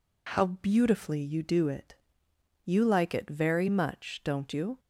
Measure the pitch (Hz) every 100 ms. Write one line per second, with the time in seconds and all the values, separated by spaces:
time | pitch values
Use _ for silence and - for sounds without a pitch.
0 | _ _ - - 190 185 196 214 240 202
1 | - 151 143 160 156 170 151 139 _ -
2 | _ _ _ _ _ _ - 185 226 190
3 | 170 - - 147 160 165 190 196 151 -
4 | - - - 139 139 143 185 262